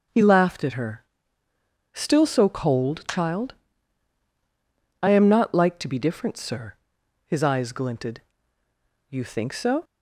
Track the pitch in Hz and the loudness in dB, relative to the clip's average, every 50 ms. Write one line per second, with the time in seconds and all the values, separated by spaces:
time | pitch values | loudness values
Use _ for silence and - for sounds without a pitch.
0 | _ _ _ 233 208 208 196 185 185 180 - - - 135 - 131 120 113 110 - | _ _ _ 4 6 6 6 6 4 2 -2 -6 -8 -6 -6 -6 -8 -8 -10 -14
1 | _ _ _ _ _ _ _ _ _ _ _ _ _ _ _ _ _ _ _ - | _ _ _ _ _ _ _ _ _ _ _ _ _ _ _ _ _ _ _ -14
2 | - - 294 302 320 294 - - 208 196 - - - 160 135 127 127 135 156 - | -2 2 4 4 4 2 4 2 2 2 0 -2 0 0 0 2 0 -2 -4 -6
3 | - - - 185 170 165 165 196 240 262 - _ _ _ _ _ _ _ _ _ | -10 -8 -6 -4 -4 -4 -4 -6 -8 -10 -12 _ _ _ _ _ _ _ _ _
4 | _ _ _ _ _ _ _ _ _ _ _ _ _ _ _ _ _ _ _ _ | _ _ _ _ _ _ _ _ _ _ _ _ _ _ _ _ _ _ _ _
5 | - 190 202 202 208 202 208 226 226 - - 175 170 180 175 _ - 120 135 123 | 0 4 4 6 6 6 6 4 2 2 2 2 2 2 0 _ -10 -6 -6 -2
6 | 110 156 175 - - 233 - - - - 120 110 117 104 - _ _ _ _ _ | -2 -4 -4 -4 -8 -8 -8 -8 -10 -10 -10 -10 -10 -16 -18 _ _ _ _ _
7 | _ _ _ _ _ _ 175 143 156 147 135 131 127 117 123 - 135 127 117 110 | _ _ _ _ _ _ -4 -2 0 0 0 -2 -4 -6 -6 -6 -6 -6 -6 -8
8 | - 117 113 - _ _ _ _ _ _ _ _ _ _ _ _ _ _ _ _ | -10 -10 -10 -12 _ _ _ _ _ _ _ _ _ _ _ _ _ _ _ _
9 | _ _ 131 131 120 - - 113 107 135 - - - 240 262 311 349 _ _ _ | _ _ -10 -10 -10 -6 -6 -6 -6 -6 -8 -4 -2 -2 -2 -2 -4 _ _ _